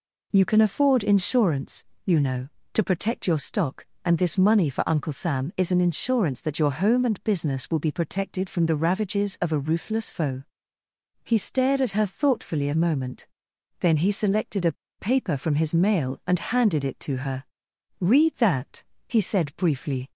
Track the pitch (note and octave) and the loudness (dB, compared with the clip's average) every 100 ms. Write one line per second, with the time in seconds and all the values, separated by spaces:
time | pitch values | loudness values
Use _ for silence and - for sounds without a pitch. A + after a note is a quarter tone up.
0 | _ _ _ G3 F#3 G#3+ G#3+ - C#4+ C4 | _ _ _ 2 4 4 2 2 2 2
1 | - G3+ - B3+ G3 C#3 - - - - | 2 0 2 2 2 0 -4 -8 -10 -10
2 | - D#3+ C3+ B2+ C3+ - - - G3+ F3+ | 0 2 2 -2 -8 -16 -4 -4 0 -2
3 | G#3+ A3+ - D#3 - - C#3+ - - - | -2 -2 -2 -2 -2 -2 -2 -4 -20 -8
4 | E3+ E3+ F3+ - F#3+ A3 D#3 - - D3+ | -2 0 0 2 4 4 2 -2 -2 -2
5 | D3+ C#3+ F3 C3+ C#3 - F3+ F3+ F3 - | -2 -4 -2 -2 -4 -4 0 2 0 -2
6 | - B3+ E3+ B2 D#3+ D3 D3 C#3 G3 B3 | -2 0 0 -2 -6 0 -2 0 0 2
7 | B3 G#3 - F#3+ D3 C3+ - D#3+ D#3 - | 0 -2 -2 -2 -2 -4 -2 -2 -2 -2
8 | D#3+ F#3+ F#3+ - F#3+ - E3 D3+ E3 F#3 | -4 -4 -4 -6 -4 0 0 2 0 0
9 | G3+ G3+ G3+ - E3 D3+ D3 E3 - A3 | -2 -2 -2 -2 -2 -2 0 -4 -2 -4
10 | - - D3 C3 - _ _ _ _ _ | -4 -4 -4 -4 -12 _ _ _ _ _
11 | _ _ - A3+ - - C4 C#4 C4 G#3 | _ _ -2 -2 0 0 0 0 0 0
12 | G#3 - C#4+ B3+ - D3+ C#3+ D#3 E3+ D3 | -2 0 0 0 -2 -2 0 0 0 0
13 | B2+ - - _ _ _ _ _ E3+ D#3 | -4 -8 -18 _ _ _ _ _ 0 2
14 | F#3 G3 G3+ G#3 - E3+ E3 - _ _ | 2 0 0 0 -2 -2 -2 -4 _ _
15 | G3 C4 - C#3+ D#3+ D3 D#3 E3 G3 G3 | -2 0 0 -2 0 0 2 2 2 2
16 | C3 C3+ - F3+ - B3 A3+ D#3 C3 - | -2 -4 -2 -2 0 2 2 2 -2 -6
17 | - C3 C3+ C3 - _ _ _ _ _ | -6 -4 -4 -6 -10 _ _ _ _ _
18 | F3 C#4 D#4+ - G#3+ C3+ - - _ - | 2 4 2 2 2 2 -4 -16 _ -20
19 | _ A3+ F3+ G3 D3+ - F3 C#3 - C3+ | _ 0 2 -2 -2 -2 0 0 -4 -6
20 | B2+ | -6